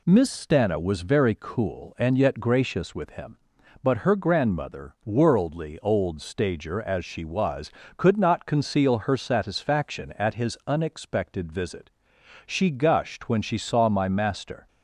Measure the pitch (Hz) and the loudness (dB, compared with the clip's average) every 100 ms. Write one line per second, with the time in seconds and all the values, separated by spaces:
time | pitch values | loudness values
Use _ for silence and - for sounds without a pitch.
0 | - 202 269 - - 147 107 78 90 98 | 6 6 6 -2 2 2 4 0 0 -2
1 | 87 147 127 104 - - 98 62 - - | 2 4 4 0 -6 -4 -4 -4 -16 -4
2 | 120 131 135 120 117 123 131 95 82 - | 0 2 2 2 0 2 0 -4 -6 -10
3 | 76 - - - _ _ _ - 131 127 | -10 -12 -16 -18 _ _ _ -4 -2 2
4 | 175 202 170 170 120 82 69 69 69 _ | 2 2 2 2 2 0 -4 -12 -16 _
5 | - 110 165 117 85 80 76 76 104 107 | -4 4 4 4 0 -6 -10 -4 0 2
6 | 90 78 - - 101 85 78 98 101 92 | 0 -4 -12 -4 -2 -2 -6 -6 -4 -4
7 | - - 80 85 95 71 73 - - - | -4 -10 -6 -2 -4 -4 -12 -18 -20 2
8 | 180 208 180 151 - 151 - 147 135 117 | 2 4 2 0 0 -2 0 2 2 2
9 | - 135 - 120 98 - - 147 - - | 0 -2 0 -2 -2 -6 -2 -2 -2 -10
10 | 71 - 107 107 117 - - 147 160 - | -12 -2 -2 -2 -6 -4 -4 -2 -2 -6
11 | - 104 90 101 82 85 87 - - _ | -6 -4 -4 -6 -6 -6 -6 -8 -18 _
12 | _ _ - - - - 185 127 151 117 | _ _ -20 -20 -10 0 0 2 2 2
13 | - - - 110 - 107 - 120 113 98 | 0 -14 -2 -2 0 -4 0 2 4 2
14 | 95 98 107 92 - 65 - _ | 0 0 0 -4 -12 -16 -16 _